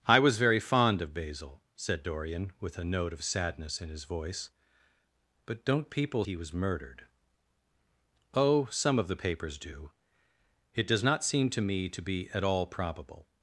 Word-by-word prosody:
"I 115 +2 +11
was 135 -4 +6
very 115 -1 +6
fond 115 -4 +4
of 75 -3 -6
Basil," 75 -3 -9
said - - -3
Dorian 85 +4 -5
with 90 -5 -8
a 90 - -6
note 85 -1 -1
of 80 -1 -10
sadness 85 -2 -2
in 85 - -9
his 75 -2 -10
voice. 85 +3 -6 1.0
"But 115 +1 -8
don't 145 +3 +1
people 145 -7 -1
he 100 -2 -5
was 85 -2 -10
murdered?" 85 -9 -4 1.3
"Oh, 140 +1 +5
some 130 +3 +2
of 105 - 0
the 95 - -2
papers 85 -5 -4
do. 75 +1 -13 0.8
It 115 - +1
does 115 0 +3
not 135 +4 +4
seem 135 -2 +3
to 120 - -1
me 95 -2 -1
to 90 - -9
be 95 -1 -4
at 95 -1 -1
all 95 -2 +2
probable. - - -8
95 Hz, 175 wpm, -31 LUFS, 85-115 Hz, 1.3 s, I